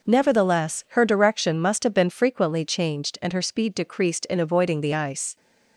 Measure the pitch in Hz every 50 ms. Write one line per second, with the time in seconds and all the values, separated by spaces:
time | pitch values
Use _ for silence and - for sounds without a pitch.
0 | _ - 220 262 277 294 240 220 190 185 175 170 156 160 - - - _ - 240
1 | 240 214 214 196 208 214 214 - - 180 160 160 165 190 214 - - 233 202 196
2 | 175 180 - - 240 262 - - 190 160 156 165 156 - - - 175 160 151 147
3 | 147 - - - - 175 180 185 175 - _ - 220 226 185 - 170 - - -
4 | 190 170 165 - - - 190 180 170 156 175 175 180 175 165 147 147 147 151 156
5 | 151 139 135 - - - - _ _ _ _ _ _ _ _